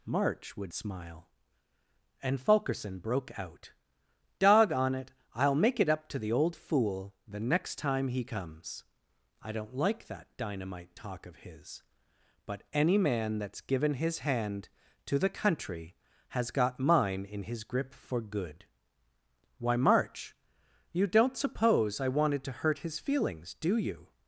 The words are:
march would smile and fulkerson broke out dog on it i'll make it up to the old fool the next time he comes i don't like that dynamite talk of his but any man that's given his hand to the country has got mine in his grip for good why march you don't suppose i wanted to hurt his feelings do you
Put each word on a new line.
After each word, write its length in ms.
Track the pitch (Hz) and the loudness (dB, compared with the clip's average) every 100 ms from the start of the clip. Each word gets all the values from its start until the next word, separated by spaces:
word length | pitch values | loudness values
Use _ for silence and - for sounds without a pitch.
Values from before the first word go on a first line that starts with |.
march 520 | - 160 175 87 - - | -2 0 0 -2 -10 -8
would 160 | 95 | -8
smile 560 | - 104 92 85 82 - _ _ _ _ _ _ _ _ _ | -6 -8 -8 -10 -14 -20 _ _ _ _ _ _ _ _ _
and 200 | 131 131 | -4 -2
fulkerson 580 | 165 214 214 117 104 95 | 4 4 4 -4 -4 -6
broke 320 | 110 127 131 - | -2 -2 -4 -8
out 320 | 90 80 - _ _ _ _ _ _ _ | -8 -10 -20 _ _ _ _ _ _ _
dog 320 | 196 214 208 | 6 8 6
on 220 | 135 131 | 2 0
it 180 | 131 131 _ _ | 0 -6 _ _
i'll 220 | 113 143 | 0 2
make 240 | 139 214 262 | 4 2 4
it 100 | 156 | 2
up 200 | 156 _ | 2 _
to 100 | 131 | -6
the 140 | 107 | 0
old 240 | 120 165 - | 2 2 0
fool 580 | - 147 107 95 98 _ | 0 2 2 -2 -8 _
the 140 | - 104 | -12 -6
next 380 | 113 170 - - | -2 -2 -2 -6
time 320 | 147 135 135 | -2 -2 -2
he 160 | 127 | -4
comes 580 | 117 107 85 80 - - _ _ _ _ _ _ | -4 -6 -8 -12 -14 -16 _ _ _ _ _ _
i 120 | 110 | -8
don't 200 | 110 110 | -6 -6
like 340 | 127 123 113 - | -2 -2 -2 -8
that 200 | 95 - - | -14 -14 -8
dynamite 600 | 110 98 95 90 87 | -6 -4 -6 -8 -12
talk 320 | - 104 92 90 | -12 -10 -10 -12
of 180 | 82 | -16
his 380 | 98 78 78 - _ _ _ _ _ _ - | -18 -16 -16 -18 _ _ _ _ _ _ -10
but 160 | 101 _ | -10 _
any 240 | 147 156 202 | 2 4 4
man 400 | 170 120 110 107 | 4 2 0 -2
that's 240 | 101 - | -4 -10
given 340 | - 131 147 | -2 0 2
his 260 | 127 160 165 | 0 -2 -2
hand 500 | 147 127 107 101 - _ _ _ | -2 0 0 -4 -8 _ _ _
to 140 | - 139 | -2 0
the 100 | 190 | 0
country 680 | - 208 165 - 85 82 _ _ _ _ | 2 0 0 -4 -8 -10 _ _ _ _
has 220 | 127 123 | -4 -2
got 300 | - 127 127 | 0 0 2
mine 460 | 135 165 101 95 98 | 4 4 4 -2 -4
in 160 | 104 | -6
his 200 | 98 117 | -6 -8
grip 300 | 110 127 131 | -2 -4 -4
for 300 | - - 123 | -12 -6 -6
good 420 | 110 101 87 - - _ _ _ _ _ _ _ _ _ | -4 -6 -6 -10 -20 _ _ _ _ _ _ _ _ _
why 180 | 117 120 | 0 4
march 580 | 147 214 - - - _ _ _ _ _ _ | 6 4 2 -8 -16 _ _ _ _ _ _
you 140 | 170 196 | -2 4
don't 300 | 214 254 - | 4 4 0
suppose 640 | 277 - 226 151 107 - | -4 2 4 4 2 0
i 80 | 131 | 0
wanted 340 | 135 151 143 | 2 2 0
to 80 | 135 | -4
hurt 260 | 123 156 151 | -2 0 0
his 200 | 170 - | -4 -6
feelings 540 | - 285 156 80 82 | -2 0 0 -2 -12
do 240 | - 156 226 | -4 0 0
you 320 | 131 80 78 _ | -2 -6 -14 _